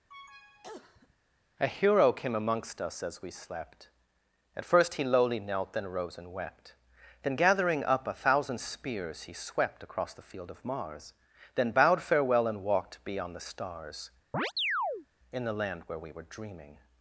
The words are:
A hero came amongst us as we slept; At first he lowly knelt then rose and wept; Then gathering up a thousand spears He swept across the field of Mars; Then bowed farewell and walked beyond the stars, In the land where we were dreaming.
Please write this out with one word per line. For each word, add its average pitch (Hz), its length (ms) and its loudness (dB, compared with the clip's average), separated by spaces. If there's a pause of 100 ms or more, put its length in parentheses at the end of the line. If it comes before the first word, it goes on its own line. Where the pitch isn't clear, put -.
(1600)
A 139 80 0
hero 190 460 4
came 123 220 -4
amongst 110 480 -2
us 85 200 -6
as 87 200 -8
we 90 80 -8
slept; - 580 -12 (640)
At - 120 -8
first 175 280 4
he 143 100 -2
lowly 123 360 4
knelt 98 320 -4
then 101 140 -4
rose 90 320 -4
and 90 120 -14
wept; 90 440 -10 (480)
Then 135 120 0
gathering 175 480 4
up - 240 2
a 101 60 -2
thousand 135 480 2
spears 95 600 -6
He 87 100 -14
swept - 500 -4
across - 300 -4
the - 160 -20
field 92 220 -12
of - 120 -14
Mars; 95 520 -8 (400)
Then 120 160 2
bowed 156 320 8
farewell 127 440 4
and 104 160 -2
walked 98 420 0
beyond 92 300 -6
the 87 120 -12
stars, 82 640 -10 (1200)
In 127 140 -6
the 113 80 -2
land 98 320 -4
where 80 140 -8
we 80 120 -10
were 80 140 -12
dreaming. 80 540 -14 (220)